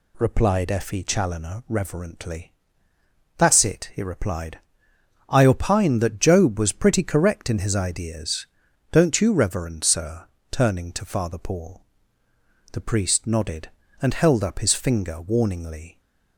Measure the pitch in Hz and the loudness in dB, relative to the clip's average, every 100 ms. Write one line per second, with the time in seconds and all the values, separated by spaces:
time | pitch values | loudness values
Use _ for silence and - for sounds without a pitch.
0 | _ - - - 107 92 90 98 - 98 | _ -4 -2 2 2 2 -2 -4 -4 -8
1 | 87 - 92 85 82 101 - 110 98 87 | -4 -4 -4 -6 -10 -12 -6 -4 -4 -8
2 | 87 - 90 82 - _ _ _ _ _ | -12 -12 -10 -10 -12 _ _ _ _ _
3 | _ _ _ - 170 - 107 90 - - | _ _ _ 0 4 4 2 -4 -12 -8
4 | 95 87 104 82 82 - _ _ _ _ | -8 -4 -4 -4 -8 -14 _ _ _ _
5 | _ _ _ 135 135 123 - 208 185 117 | _ _ _ 6 6 4 2 2 4 2
6 | 113 107 151 185 165 101 104 - 208 190 | 0 2 4 6 6 2 -2 2 2 2
7 | - 151 190 - - 104 101 98 92 85 | 0 2 2 0 -2 -2 0 -2 -2 -6
8 | 85 80 76 - - _ _ _ _ 156 | -10 -10 -8 -8 -10 _ _ _ _ 4
9 | 175 - 220 185 101 92 82 82 - - | 4 2 2 2 0 0 -8 -4 -2 -2
10 | 78 82 - _ _ - 120 90 87 - | -4 -14 -18 _ _ 0 0 0 -6 -10
11 | 98 104 85 - - 92 82 90 _ _ | -6 -6 -6 -8 -8 -8 -10 -20 _ _
12 | _ _ _ _ _ _ _ - - 113 | _ _ _ _ _ _ _ -10 -2 -2
13 | 90 - - 110 95 80 - _ _ _ | 0 -2 0 0 -2 -8 -14 _ _ _
14 | 135 - 165 120 95 - 107 - 143 117 | -2 2 2 4 0 -4 -2 0 0 0
15 | 87 80 85 117 110 87 82 80 82 _ | -2 -8 -2 0 0 -2 -10 -12 -14 _
16 | _ _ _ | _ _ _